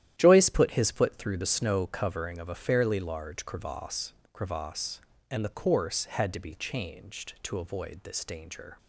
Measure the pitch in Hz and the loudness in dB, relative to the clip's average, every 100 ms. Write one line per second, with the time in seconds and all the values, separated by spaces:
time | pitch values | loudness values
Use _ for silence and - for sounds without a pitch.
0 | _ - 170 190 185 - 143 - 110 - | _ 6 10 10 8 4 4 4 0 2
1 | 123 - 110 92 92 - 113 98 90 - | 0 2 -4 -2 -2 0 2 2 0 -2
2 | 98 87 85 87 85 87 - 127 117 101 | -2 -2 -6 -6 -8 -6 2 4 4 0
3 | 87 80 76 - - 87 85 67 - - | -2 -6 -6 -10 -8 -8 -6 -8 -8 -8
4 | - - _ - 95 80 76 - - - | -8 -14 _ -8 -4 -4 -4 -6 -8 -10
5 | - _ _ 113 104 - 185 139 82 - | -18 _ _ -4 -4 -2 2 2 2 -4
6 | - - 101 95 - - - 131 87 - | -4 -2 -2 -2 -8 -10 -6 -6 -6 -12
7 | 104 - - - - 98 85 98 80 80 | -14 -14 -14 -14 -6 -6 -4 -6 -6 -10
8 | - - - 82 80 - - - | -10 -10 -8 -10 -10 -14 -14 -18